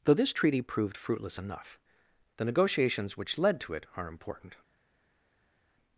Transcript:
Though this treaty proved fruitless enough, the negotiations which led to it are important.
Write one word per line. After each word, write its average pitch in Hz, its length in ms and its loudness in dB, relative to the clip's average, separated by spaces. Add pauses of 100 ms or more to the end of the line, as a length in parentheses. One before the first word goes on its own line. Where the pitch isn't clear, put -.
Though 147 80 8
this 233 200 4
treaty 139 280 2
proved 107 360 -2
fruitless 107 440 -6
enough, 92 420 -10 (580)
the 113 80 -2
negotiations 123 720 0
which - 220 -6
led 180 220 2
to - 120 -8
it 78 140 -8 (100)
are 87 100 -6
important. - 500 -12 (1400)